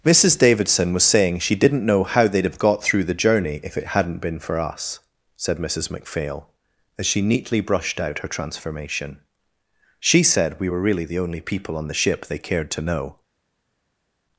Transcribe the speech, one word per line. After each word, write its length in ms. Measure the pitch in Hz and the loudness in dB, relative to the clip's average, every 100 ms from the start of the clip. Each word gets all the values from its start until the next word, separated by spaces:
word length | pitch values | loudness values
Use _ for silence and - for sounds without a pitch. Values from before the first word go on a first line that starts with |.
"Missus 320 | 151 170 190 | 4 4 4
Davidson 580 | - 123 110 95 - 87 | 6 6 6 2 2 2
was 100 | 90 | 2
saying 360 | - 110 92 87 | 4 4 4 0
she 140 | - | -2
didn't 320 | 101 139 139 | 4 4 4
know 180 | 107 101 | 2 2
how 240 | 95 120 110 | 2 2 4
they'd 180 | 95 | 2
have 120 | 92 - | 0 2
got 260 | 107 104 | 2 2
through 200 | - 101 | 0 -2
the 100 | 87 | -2
journey 460 | 87 110 110 82 76 | 0 2 2 0 -6
if 140 | - - | -6 -8
it 100 | - | 0
hadn't 300 | 101 87 82 | 0 0 -4
been 220 | 87 80 | -6 -6
for 200 | - 82 | -4 -4
us," 400 | 78 - - - _ _ _ _ | -4 -6 -12 -12 _ _ _ _
said 220 | - 80 | -4 -4
Missus 320 | 80 82 78 | -4 -4 -6
Macphail, 580 | - - 85 73 71 - _ _ _ _ - | -10 -8 -6 -6 -8 -12 _ _ _ _ -6
as 80 | |
she 160 | 98 104 | -2 0
neatly 380 | 101 117 - 113 | 2 0 0 -2
brushed 400 | 95 95 - - | 0 -2 -2 -6
out 200 | 80 76 | -6 -6
her 80 | 80 | -8
transformation. 920 | - 76 - 82 78 73 - 71 - _ _ _ _ _ _ _ _ | -8 -8 -8 -8 -8 -8 -8 -8 -14 _ _ _ _ _ _ _ _
"She 240 | - 170 | 2 4
said 360 | 170 - 82 80 | 4 2 0 -2
we 100 | 95 | -4
were 120 | 87 | 0
really 240 | 101 95 | 0 0
the 160 | 78 87 | -2 -4
only 220 | 90 82 | -4 -6
people 360 | - 95 98 80 | -6 -6 -6 -8
on 120 | 76 | -6
the 100 | 76 | -2
ship 280 | 98 85 - | -2 -2 -6
they 120 | 76 | -10
cared 320 | - 87 76 | -4 -4 -2
to 100 | - | -4
know." 360 | 80 80 69 - _ _ _ _ _ _ _ _ _ _ _ | -2 -4 -4 -12 _ _ _ _ _ _ _ _ _ _ _